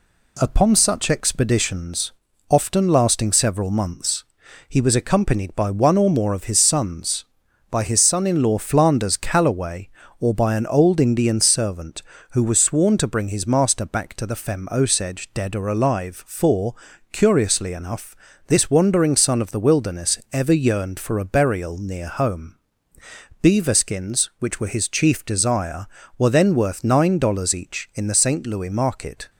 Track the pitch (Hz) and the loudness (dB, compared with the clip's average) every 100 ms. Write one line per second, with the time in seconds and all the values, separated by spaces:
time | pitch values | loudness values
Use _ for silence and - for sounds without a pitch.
0 | _ _ _ - - - 208 208 - 190 | _ _ _ -4 2 4 6 4 2 0
1 | - 156 - - 113 117 - 92 85 85 | -2 -2 -2 -2 0 0 0 -6 -8 -8
2 | - _ _ _ _ 143 - 190 190 143 | -8 _ _ _ _ 0 2 0 2 4
3 | 117 - 107 - 117 95 95 104 95 80 | 2 0 0 0 0 -2 -2 -2 -2 -6
4 | - - _ _ - - _ 135 127 127 | -8 -8 _ _ -20 -20 _ 0 2 0
5 | - 196 202 110 95 - 101 101 139 190 | 0 0 2 0 -2 -4 -4 2 4 4
6 | 202 139 104 98 - 104 - 156 101 82 | 4 2 0 -2 -2 0 2 0 -4 -6
7 | - - - _ _ _ _ 117 101 117 | -8 -8 -10 _ _ _ _ -6 -2 2
8 | - 175 190 170 120 107 - 143 160 135 | 2 2 0 2 2 0 2 4 4 2
9 | 104 - - 175 160 90 87 87 98 - | 0 -4 0 2 2 -2 -8 -10 -14 -20
10 | - _ 120 107 113 110 117 139 175 170 | -20 _ 0 2 2 0 2 4 4 4
11 | 123 117 117 110 - - 110 87 82 - | 2 4 2 2 2 2 -2 -6 -12 -14
12 | - - - 127 113 117 - 147 190 214 | -20 -20 -4 0 2 2 2 2 2 2
13 | 123 110 101 104 98 131 131 - 101 110 | 0 -2 -4 -6 0 2 2 -2 -4 -6
14 | - - 104 117 - 95 95 123 135 - | -8 -10 -8 -6 -6 -8 -4 -2 0 0
15 | 92 90 - - 98 104 98 107 135 107 | -4 -10 -10 -8 -6 -4 -4 -2 0 -2
16 | 90 - - - 165 101 107 - - - | -6 -14 -18 0 2 2 -2 -6 -20 -20
17 | _ - 214 185 104 - 95 87 87 85 | _ 0 2 4 2 -2 -4 -10 -10 -10
18 | - - - _ - 160 - 147 196 185 | -12 -20 -20 _ 0 0 4 2 4 2
19 | 160 139 - 120 104 110 117 156 101 87 | 2 2 0 0 -2 -2 2 2 0 -6
20 | 85 - _ 135 131 160 127 104 95 92 | -6 -6 _ -4 2 2 2 0 -4 -10
21 | - 107 95 139 143 98 87 85 98 92 | -4 -4 0 0 2 0 -6 -8 -8 -8
22 | 85 - 135 87 82 _ _ _ _ _ | -8 -2 -2 -2 -12 _ _ _ _ _
23 | - - - - 160 208 156 107 - 98 | -20 -20 -20 2 4 4 2 0 -2 -6
24 | 92 123 - _ 120 - 104 117 - - | -4 -4 -4 _ -8 -4 -6 -4 -4 0
25 | 156 135 - 101 120 117 85 78 98 - | 0 0 -4 -2 0 -2 -4 -10 -16 -20
26 | - - 123 135 196 143 101 - 113 127 | -20 0 2 4 4 2 0 -2 2 2
27 | 170 185 120 98 90 90 - - - - | 2 2 0 0 -4 -6 -8 -12 -10 -6
28 | 104 101 127 156 120 104 90 104 131 - | -2 0 0 -2 -6 -6 -4 -2 -2 -4
29 | 71 - - | -14 -14 -20